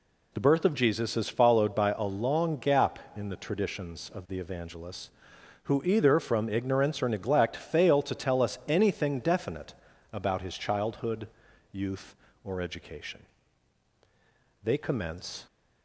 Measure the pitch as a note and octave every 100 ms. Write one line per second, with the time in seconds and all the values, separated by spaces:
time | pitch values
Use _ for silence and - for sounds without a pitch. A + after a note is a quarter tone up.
0 | _ _ _ - B2 E3 F3+ C#3 A#2+ G#2
1 | A2+ A#2 G#2+ - A#2+ A2+ G#2+ G2+ G#2 G#2
2 | G2+ G2 A#2+ D#3 E3+ C#3+ C#3+ C#3 A2+ -
3 | - G#2+ G#2 F#2 - G2 F#2+ - F2 E2+
4 | - - F2 F#2 F2 F2+ E2+ E2+ E2+ F2+
5 | - _ - - - - - C#3 F3 G#3+
6 | D3 D#3 - A2 A2 A2 B2+ C3+ C#3+ -
7 | B2+ G#2+ G2+ C#3+ A2+ - - D#3+ F3+ C#3+
8 | C#3 - C3+ C3 A#2+ - - E3 G#3+ -
9 | D3 C3+ D#3+ F3+ - D#2 - - _ _
10 | _ G#2+ F#2+ F#2 F#2 - - G#2 A2 G#2+
11 | A#2 A2 G#2+ _ _ _ _ G2 G2 G2
12 | - - _ _ G2+ F#2 F2 E2+ - D2+
13 | - - - _ _ _ _ _ _ _
14 | _ _ _ _ _ _ G#2 D3 - C3
15 | E2 F2 - - - _ _ _